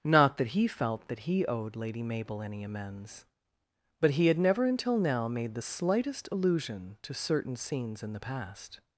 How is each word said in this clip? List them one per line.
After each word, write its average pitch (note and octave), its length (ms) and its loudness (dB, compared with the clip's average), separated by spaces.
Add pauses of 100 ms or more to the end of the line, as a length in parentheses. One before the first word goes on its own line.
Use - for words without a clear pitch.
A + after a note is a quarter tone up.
Not D3+ 340 8
that C3 100 0
he G3 200 2
felt A2+ 400 -4
that A2+ 120 -6
he F3+ 260 0
owed A2 300 -4
Lady A2+ 260 -6
Mabel A2+ 400 -4
any G#2 220 -8
amends. G2+ 640 -10 (760)
But D#3 120 6
he E3 160 4
had D#3+ 120 6
never F#3+ 260 4
until B3 320 2
now C3 300 2
made A#2 260 -2
the A#2 80 -4
slightest A#3 720 -2
allusion B2 720 0
to - 100 -12
certain - 440 -2
scenes A#2 460 -6
in G#2+ 120 -6
the G2+ 60 -8
past. A2+ 600 -10 (180)